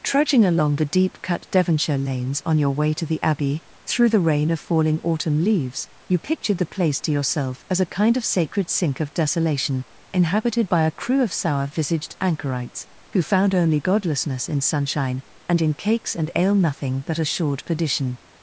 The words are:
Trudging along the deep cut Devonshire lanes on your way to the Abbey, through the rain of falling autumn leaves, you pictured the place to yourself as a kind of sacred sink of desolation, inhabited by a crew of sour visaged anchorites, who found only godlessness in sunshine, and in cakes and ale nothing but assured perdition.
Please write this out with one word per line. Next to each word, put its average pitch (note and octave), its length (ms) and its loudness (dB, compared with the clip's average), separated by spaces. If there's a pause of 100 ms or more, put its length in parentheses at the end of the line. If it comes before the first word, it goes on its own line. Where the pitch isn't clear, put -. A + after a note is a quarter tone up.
Trudging C#4 400 2
along D#3+ 340 4
the D3+ 80 2
deep F#3 360 0
cut - 300 -4
Devonshire E3 460 2
lanes C3+ 460 -4
on D#3+ 140 2
your C#3+ 140 2
way D3 220 0
to D#3 120 -4
the D#3 160 -4
Abbey, D3 420 0 (220)
through A#3+ 240 2
the G#3 100 4
rain D3+ 300 2
of E3 100 0
falling D#3 420 0
autumn D#3 420 0
leaves, E3 460 -2 (180)
you F3+ 100 2
pictured G#3 400 -2
the F3+ 80 0
place D#3+ 360 -2
to D3+ 100 -2
yourself C#3+ 580 -2
as C#3 100 0
a F3+ 120 -2
kind A3 240 2
of B3 80 -4
sacred F3+ 460 -2
sink D3 300 -2
of D3 120 -2
desolation, D3+ 720 -2 (280)
inhabited G3 580 0
by E3 140 2
a D#3+ 100 2
crew C4+ 280 0
of A3+ 120 0
sour C#3+ 340 -2
visaged D#3 540 -4
anchorites, C3+ 680 -4 (260)
who F#3+ 80 2
found F#3+ 340 2
only E3 260 4
godlessness D#3+ 680 -2
in D3 120 0
sunshine, C3+ 600 -2 (260)
and F3 120 2
in D#3 140 2
cakes - 400 -2
and D#3+ 220 -2
ale F#3+ 180 2
nothing C#3 460 0
but D#3+ 180 -4
assured D3+ 460 -2
perdition. C#3 540 -2 (240)